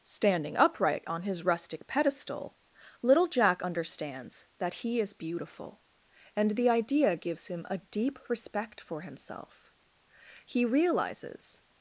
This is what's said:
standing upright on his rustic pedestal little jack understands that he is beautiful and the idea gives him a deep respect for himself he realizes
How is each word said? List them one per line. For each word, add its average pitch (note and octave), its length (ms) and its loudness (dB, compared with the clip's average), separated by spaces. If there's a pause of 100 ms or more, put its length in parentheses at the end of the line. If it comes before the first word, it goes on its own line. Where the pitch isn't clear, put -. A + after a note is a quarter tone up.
standing E3 540 0
upright G#3+ 480 2
on E3+ 180 -6
his F#3 220 -4
rustic E3+ 420 -2
pedestal - 680 -2 (460)
little D4 240 6
jack G#3 340 4
understands D#3 840 -6 (120)
that F3 160 -4
he A#3 260 -2
is G3 140 -4
beautiful - 680 -8 (540)
and G#3+ 160 4
the A#3+ 180 4
idea A#3 480 4
gives E3+ 300 -6
him E3+ 240 -6
a G3 80 -2
deep A#3+ 400 -4 (100)
respect A3 520 -4
for D#3 200 -8
himself - 720 -14 (720)
he A#3+ 220 2
realizes A#3 960 0 (180)